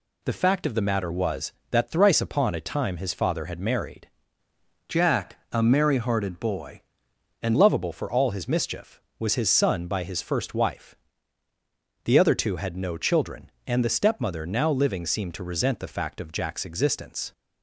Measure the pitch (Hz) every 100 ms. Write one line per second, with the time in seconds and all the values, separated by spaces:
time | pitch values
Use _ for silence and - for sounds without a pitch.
0 | _ _ - 110 185 190 147 110 101 98
1 | 85 90 85 71 - _ _ 117 - 160
2 | 202 151 95 - 120 85 - 147 117 87
3 | 92 - 101 82 78 85 101 120 73 73
4 | - _ _ _ _ _ _ _ - 165
5 | 175 117 92 - _ 117 113 139 151 135
6 | 117 113 101 90 113 95 71 - _ _
7 | _ _ _ _ 117 117 202 127 90 -
8 | - 123 135 101 87 160 - - - -
9 | _ _ 110 - 110 - 190 98 87 95
10 | 87 92 - 127 - 113 110 - - -
11 | _ _ _ _ _ _ _ _ _ _
12 | - 135 185 123 110 87 95 87 92 85
13 | - 170 87 64 - _ - 123 117 -
14 | 208 220 110 82 80 107 156 135 139 95
15 | 85 - 90 82 87 85 131 123 - -
16 | 78 - 80 80 82 - 87 82 139 -
17 | - - - _ _ _